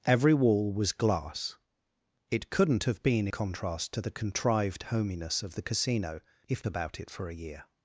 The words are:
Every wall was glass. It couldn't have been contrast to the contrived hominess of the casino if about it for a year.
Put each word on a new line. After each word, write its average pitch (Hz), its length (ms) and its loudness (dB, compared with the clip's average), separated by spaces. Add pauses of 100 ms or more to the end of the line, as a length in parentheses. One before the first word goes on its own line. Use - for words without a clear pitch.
Every 131 280 6
wall 107 400 4
was 101 200 0
glass. 82 640 -2 (720)
It 113 180 -2
couldn't 156 360 2
have 117 180 0
been 113 240 2
contrast 92 680 -4
to 113 80 -4
the 101 100 -4
contrived 107 720 0
hominess 98 580 -2
of 90 140 -10
the - 80 -6
casino 101 580 -2 (260)
if - 180 -4
about 85 320 -4
it - 120 -12
for 92 180 -8
a 85 60 -8
year. 80 320 -10 (200)